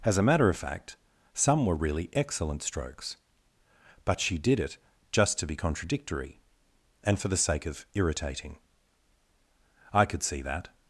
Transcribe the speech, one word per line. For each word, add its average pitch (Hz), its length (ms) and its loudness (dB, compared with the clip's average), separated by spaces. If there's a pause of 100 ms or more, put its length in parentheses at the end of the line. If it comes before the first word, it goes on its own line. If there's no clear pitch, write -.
As 101 140 4
a 98 60 4
matter 135 260 6
of 82 80 0
fact, - 420 -10 (360)
some 143 320 2
were 90 100 4
really 78 400 0
excellent 78 480 -2
strokes; - 560 -10 (880)
but 90 140 2
she - 180 -2
did 117 220 2
it 71 180 -4 (340)
just - 280 2
to 85 80 -4
be 76 100 -4
contradictory, 80 880 -4 (600)
and 101 160 2
for 101 120 -2
the 92 80 2
sake - 280 0
of 78 280 -10
irritating. 76 640 -2 (1400)
I 104 100 6
could 82 180 0
see 69 200 -6
that. 67 260 -6 (220)